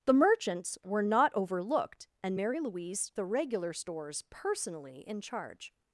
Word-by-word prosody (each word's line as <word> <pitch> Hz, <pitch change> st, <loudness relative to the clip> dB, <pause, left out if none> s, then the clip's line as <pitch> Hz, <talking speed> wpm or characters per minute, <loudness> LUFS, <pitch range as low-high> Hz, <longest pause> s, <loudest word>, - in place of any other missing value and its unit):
The 265 Hz, -, +9 dB
merchants 270 Hz, -, +5 dB
were 205 Hz, +2 st, +1 dB
not 225 Hz, +8 st, +6 dB
overlooked 190 Hz, +7 st, -1 dB, 0.2 s
and 190 Hz, 0 st, -1 dB
Mary 220 Hz, +11 st, 0 dB
Louise 190 Hz, -, -3 dB
the 205 Hz, -, -2 dB
regular 220 Hz, -, -1 dB
stores 155 Hz, -3 st, -6 dB
personally 160 Hz, -, -4 dB
in 210 Hz, -1 st, -7 dB
charge. 205 Hz, -, -9 dB
200 Hz, 140 wpm, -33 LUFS, 175-260 Hz, 0.2 s, The